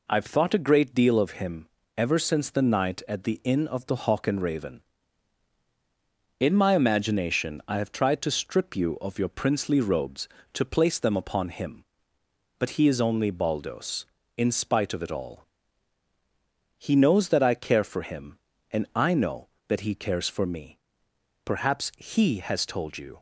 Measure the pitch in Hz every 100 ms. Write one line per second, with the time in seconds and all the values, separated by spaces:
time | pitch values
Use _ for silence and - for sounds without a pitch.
0 | - 107 - 147 175 208 131 147 139 -
1 | 123 113 98 - 92 82 80 _ _ -
2 | 120 160 - 156 135 139 131 104 92 92
3 | - 104 113 107 127 135 156 131 - 127
4 | - 104 - 98 87 80 73 60 _ _
5 | _ _ _ _ _ _ _ _ _ _
6 | _ _ _ _ 135 202 196 190 123 104
7 | 104 104 87 - 80 76 - 104 104 -
8 | 135 147 156 - - 190 185 101 85 -
9 | 98 101 92 - 135 143 - 143 107 85
10 | 69 67 - - _ - - - 170 -
11 | 117 101 - 101 90 - 87 60 _ _
12 | _ _ _ _ _ _ 127 - 151 123
13 | 117 113 104 87 85 76 71 57 - -
14 | - _ _ - 120 117 - 113 101 87
15 | 82 73 62 55 _ _ _ _ _ _
16 | _ _ _ _ _ _ _ _ - 139
17 | 139 196 190 151 127 123 - 113 101 92
18 | 80 80 71 - _ _ _ 110 - 110
19 | 147 170 90 64 - _ _ 104 104 101
20 | - 87 - - 92 85 71 _ _ _
21 | _ _ _ _ - - 135 139 - _
22 | - - 208 101 - 92 - 98 78 73
23 | 69 58